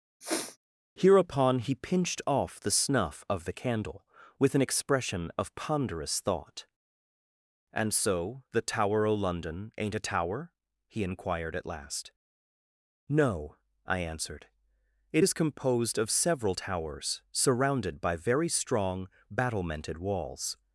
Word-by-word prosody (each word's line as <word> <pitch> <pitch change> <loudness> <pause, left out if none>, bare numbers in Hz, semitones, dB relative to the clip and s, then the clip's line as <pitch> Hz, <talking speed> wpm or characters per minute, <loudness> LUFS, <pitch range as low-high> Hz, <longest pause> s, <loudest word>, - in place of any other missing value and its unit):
Hereupon 165 -9 +6
he 135 +3 -2
pinched 180 +2 -1
off - - 0
the - - -3
snuff - - +3
of - - -2
the - - -5
candle 110 -6 -4 0.4
with 140 +2 +4
an 140 - +6
expression 120 -10 +1
of - - -3
ponderous 130 - -2
thought. - - -4 1.1
"And 110 -2 -1
so 95 +10 +2
the 115 - +1
Tower 105 +1 +2
o' 110 - +3
London 90 0 -4
ain't 105 -1 -3
a 110 - -2
tower?" 150 - -3 0.3
he 110 - -4
inquired 90 -3 -4
at - - -6
last. - - -7 1.0
"No," 125 - +1 0.3
I 95 +1 0
answered; 80 -3 -6 0.7
"it 155 - +6
is 190 -1 +4
composed 125 -7 +1
of 110 -1 +4
several 140 - +1
towers 85 -6 -4
surrounded 130 - +2
by 85 +2 -2
very 155 +8 +3
strong, 95 -7 0 0.2
battlemented 90 -10 -2
walls." 95 0 -4
110 Hz, 125 wpm, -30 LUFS, 90-135 Hz, 1.1 s, Hereupon